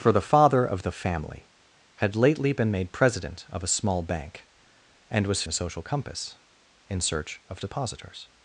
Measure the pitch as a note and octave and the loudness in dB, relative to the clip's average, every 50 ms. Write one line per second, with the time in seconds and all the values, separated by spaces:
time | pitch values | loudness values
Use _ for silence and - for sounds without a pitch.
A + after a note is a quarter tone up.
0 | - A#2 G2+ G2+ - - - D3 D3+ C#3+ C#3 B2+ B2 - G2+ F#2 - F#2 - - | 4 6 4 4 4 6 6 8 8 8 6 4 2 0 -2 -2 -4 -6 -6 -4
1 | - F#2+ F2 D#2+ D2+ - - - - _ _ _ _ _ _ _ _ _ _ - | -4 -2 -2 -2 -4 -8 -12 -14 -18 _ _ _ _ _ _ _ _ _ _ -2
2 | G#2+ G2+ G2 A2 A#2+ C#3+ D#3 C#3+ C3+ C#3 C3+ - A#2 A2 G2+ F#2 F#2 - - - | -2 0 2 4 4 4 4 2 0 -2 0 2 0 2 2 0 -2 -4 2 4
3 | C3 B2+ A2 F#2+ E2+ D2+ F2+ - - - - F#2 F2+ F2+ - - - G2+ F#2 F2+ | 4 4 4 0 -8 -8 -10 -12 -14 -10 -8 -6 -2 -2 -2 0 0 0 0 0
4 | E2 E2 F2+ D#2+ C#2 D2 - - - _ _ _ _ _ _ _ _ _ _ _ | -2 -2 -4 -6 -6 -10 -16 -18 -20 _ _ _ _ _ _ _ _ _ _ _
5 | _ _ - A2 G2+ G2 G2 - - E2 D#2+ - F2+ E2+ - E2+ E2 - D3 C#3+ | _ _ 0 0 2 2 0 -2 -2 -4 -4 -4 -6 -6 -6 -10 -6 -4 -4 -4
6 | B2 - - - - - - _ _ _ _ _ _ _ _ _ _ _ G2+ F#2 | -4 -6 -10 -10 -12 -12 -14 _ _ _ _ _ _ _ _ _ _ _ -4 -2
7 | - - E2 D#2 D2+ - - - _ _ G2 - - G2 - C#3+ C3+ A2+ - - | -2 -2 -2 -4 -4 -6 -12 -16 _ _ -10 -10 -10 -8 -6 -6 -6 -6 -6 -10
8 | - - - - - _ _ _ | -16 -18 -18 -18 -20 _ _ _